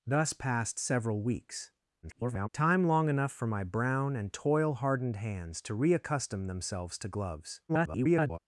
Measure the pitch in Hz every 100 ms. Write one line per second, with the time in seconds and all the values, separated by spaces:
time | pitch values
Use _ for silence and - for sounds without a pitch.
0 | - 143 156 - 135 120 110 - - 127
1 | 113 104 113 101 - - - _ _ _
2 | 80 - 120 107 101 - 160 185 175 160
3 | 156 139 139 - 117 104 92 110 127 135
4 | 139 131 101 - 147 151 156 127 135 131
5 | 123 101 110 98 85 82 - 107 156 175
6 | - 143 - 98 95 92 - 95 87 -
7 | 98 101 95 76 - - - 160 170 -
8 | 139 170 147 85